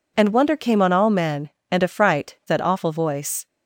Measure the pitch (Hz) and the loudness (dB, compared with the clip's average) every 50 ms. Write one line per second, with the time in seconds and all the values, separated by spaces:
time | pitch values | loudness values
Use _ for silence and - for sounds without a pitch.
0 | _ _ _ - 208 208 202 240 285 294 311 285 - 240 226 208 190 180 180 180 | _ _ _ 2 2 2 4 2 2 2 0 -2 0 0 2 2 4 4 4 2
1 | 208 226 208 185 165 156 147 143 147 - _ _ _ _ 180 180 185 170 - - | 2 2 2 0 0 -2 -4 -6 -8 -10 _ _ _ _ -2 -2 -2 -2 0 2
2 | 208 196 160 143 - - - _ _ - 165 147 - 170 185 - - 165 156 160 | 2 2 2 0 -4 -10 -18 _ _ -4 -4 -2 0 -2 -2 -2 -4 -6 -4 -2
3 | 165 156 143 143 147 - - - - _ _ _ _ | -4 -4 -4 -6 -8 -8 -8 -10 -12 _ _ _ _